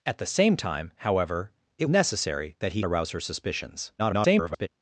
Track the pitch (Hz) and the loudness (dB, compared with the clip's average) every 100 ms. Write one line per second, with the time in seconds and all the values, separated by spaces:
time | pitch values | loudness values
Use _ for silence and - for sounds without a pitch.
0 | - - 95 - 214 185 92 73 82 _ | -4 -4 -2 4 4 4 0 -4 -6 _
1 | 107 95 85 85 98 _ _ - 156 196 | 0 2 2 -2 -6 _ _ -4 2 2
2 | 185 104 - 71 76 - 98 98 95 85 | 2 -2 -2 -4 -6 -6 -4 -2 0 0
3 | 82 85 - 85 98 - 69 - - - | -2 -6 -8 -6 -6 -6 -8 -12 -14 -2
4 | 110 101 107 208 - - 101 _ | 0 2 4 2 0 -6 -8 _